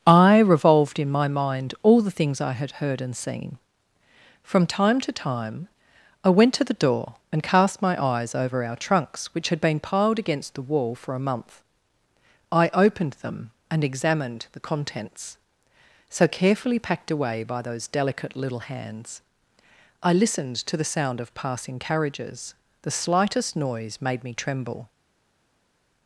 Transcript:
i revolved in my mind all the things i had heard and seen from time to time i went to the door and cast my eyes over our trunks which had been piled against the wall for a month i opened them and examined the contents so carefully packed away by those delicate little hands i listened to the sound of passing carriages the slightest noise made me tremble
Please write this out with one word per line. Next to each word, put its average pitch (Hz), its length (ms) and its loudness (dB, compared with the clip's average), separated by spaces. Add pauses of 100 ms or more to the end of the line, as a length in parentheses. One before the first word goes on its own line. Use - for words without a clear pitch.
i 180 340 10
revolved 160 580 6
in 143 140 -2
my 143 160 0
mind 135 560 -4
all 226 180 8
the 202 100 -2
things 143 300 -2
i 139 120 -2
had 127 180 -6
heard 135 300 -4
and 127 140 -8
seen - 440 -10 (840)
from 180 240 2
time 208 360 2
to 294 100 -6
time 123 560 -6 (560)
i 190 60 6
went 214 260 6
to - 80 -2
the 247 100 -2
door 120 440 0 (140)
and 156 120 -2
cast 185 400 4
my 180 200 0
eyes 120 300 -2
over 131 300 -2
our 117 120 -6
trunks - 600 0
which 160 140 -4
had 160 120 -2
been 156 180 2
piled 208 380 0
against 160 380 -6
the 139 80 -8
wall 127 320 -2
for - 180 -10
a 127 60 -4
month 131 420 -6 (920)
i 165 220 4
opened 185 480 2
them 113 300 -10 (180)
and 156 140 0
examined 135 680 -2
the 147 60 -18
contents - 760 -8 (720)
so - 180 2
carefully 208 520 0
packed - 320 -6
away 120 320 -4
by 123 180 -6
those 117 260 -10
delicate 139 480 -4
little 127 300 -8
hands 113 560 -12 (800)
i 175 120 2
listened 175 420 0
to - 220 -6
the 156 140 -2
sound 131 300 -2
of - 140 -12
passing 127 420 -8
carriages 143 800 -6 (260)
the - 80 -6
slightest 190 680 0
noise 117 460 -6
made 127 220 -4
me 123 100 -12
tremble 123 560 -6 (1160)